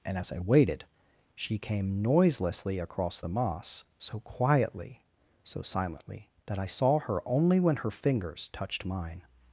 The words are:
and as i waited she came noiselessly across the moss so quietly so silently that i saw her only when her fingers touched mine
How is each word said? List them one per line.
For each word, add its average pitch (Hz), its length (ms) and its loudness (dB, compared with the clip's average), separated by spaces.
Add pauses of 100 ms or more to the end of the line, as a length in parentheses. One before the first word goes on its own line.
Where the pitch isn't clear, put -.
and 95 140 -4
as 87 140 -2
i 71 80 -6
waited 95 460 4 (500)
she - 220 -4
came 101 440 -2
noiselessly 107 800 2
across 87 420 -4
the 85 100 -6
moss 95 560 -2 (120)
so - 240 -8
quietly 123 800 0 (420)
so - 200 -6
silently 92 680 -4 (180)
that 101 120 -4
i 95 80 -2
saw 135 320 2
her 98 260 -2
only 170 340 4
when 170 180 4
her 110 140 -2
fingers 98 640 -2
touched - 320 -8
mine 90 380 -4 (300)